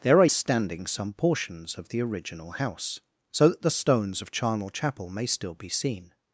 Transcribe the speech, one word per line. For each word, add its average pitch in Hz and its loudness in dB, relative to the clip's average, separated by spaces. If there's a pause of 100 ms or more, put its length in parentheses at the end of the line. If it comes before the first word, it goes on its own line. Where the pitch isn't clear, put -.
There 139 6
are 190 10
standing 92 0
some 104 -6
portions 92 -2
of 90 -12
the 117 -2
original 85 -6
house, - -6 (300)
so 151 6
that 175 0
the 165 2
stones 104 2
of 98 -14
Charnel 110 -2
Chapel 135 -6
may 107 -6
still - -4
be 92 -14
seen. 95 -6 (180)